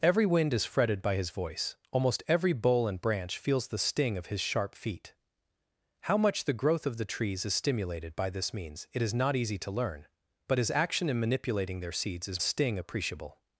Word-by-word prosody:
Every 190 +6 +6
wind 165 -5 +4
is 115 -6 +2
fretted 105 -5 +1
by 100 - +2
his 95 -2 -1
voice, - - -4 0.2
almost 130 -2 +2
every 175 +2 +4
bole 120 -2 +3
and 95 -3 -3
branch 95 -4 -1
feels 135 -3 0
the 110 - -5
sting 115 +2 +1
of 90 - -8
his 100 -3 -3
sharp 100 +2 0
feet. 110 -7 -8 0.9
How 200 +5 +2
much 210 -1 +3
the 145 -5 0
growth 150 +4 +2
of 120 -5 -3
the 110 - -2
trees 100 -3 -2
is 105 - 0
stimulated 90 - -1
by 95 +2 -2
this 95 -1 -2
means 80 -8 -9
it 125 - 0
is 110 - 0
not 130 +3 +2
easy 110 -6 -1
to 95 - -6
learn, 100 -9 -3 0.4
but 130 - +2
his 120 -3 +2
action 165 +3 +2
in 125 -5 +1
manipulating 110 -6 -1
their 85 -1 -6
seeds 90 +1 -3
is 90 -2 -3
sting 115 +3 +1
appreciable. 85 -2 -5
110 Hz, 205 wpm, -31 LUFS, 95-135 Hz, 0.9 s, Every